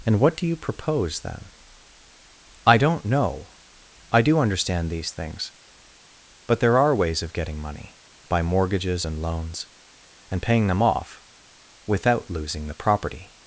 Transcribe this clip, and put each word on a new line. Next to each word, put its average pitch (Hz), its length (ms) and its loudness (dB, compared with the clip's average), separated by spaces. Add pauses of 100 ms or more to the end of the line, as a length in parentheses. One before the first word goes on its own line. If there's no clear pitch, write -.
'And 110 140 4
what 156 180 4
do - 80 -4
you 165 100 0
propose, 143 640 -4
then?' 50 280 -10 (1160)
'I 117 120 8
don't 151 280 2
know. 98 440 -2 (600)
I 117 100 6
do 151 180 4
understand 92 500 0
these 82 220 -6
things. 80 400 -10 (960)
But 117 120 2
there 120 180 4
are 143 180 4
ways 85 260 0
of 82 120 -8
getting 78 260 -6
money 76 400 -12 (280)
by 87 140 2
mortgages 90 640 0
and 78 180 -4
loans, 82 440 -6 (640)
and 92 120 -2
paying 113 260 2
them 95 140 0
off, - 400 -2 (640)
without 113 440 0
losing 76 380 -6
the 76 60 -8
property.' 78 600 -2 (140)